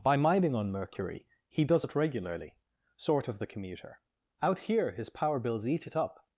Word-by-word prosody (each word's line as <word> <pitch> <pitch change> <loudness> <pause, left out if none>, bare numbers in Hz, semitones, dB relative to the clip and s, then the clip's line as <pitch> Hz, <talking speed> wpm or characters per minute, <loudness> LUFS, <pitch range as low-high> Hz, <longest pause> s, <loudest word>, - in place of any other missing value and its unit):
"By 140 +2 +6
mining 160 0 +5
on 105 -3 -1
Mercury. 95 -1 -6 0.2
He 155 - +2
does 165 +2 +5
it - - -5
regularly 115 - -1 0.4
sort - - +1
of - - -5
the - - -4
commuter. 95 -3 -11 0.4
Out 190 -1 +3
here 225 +2 +1
his 115 -1 -6
power 150 -3 0
bills 115 -2 -2
eat 160 +4 0
it - - -8
up. 160 - -2
140 Hz, 190 wpm, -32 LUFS, 105-160 Hz, 0.4 s, By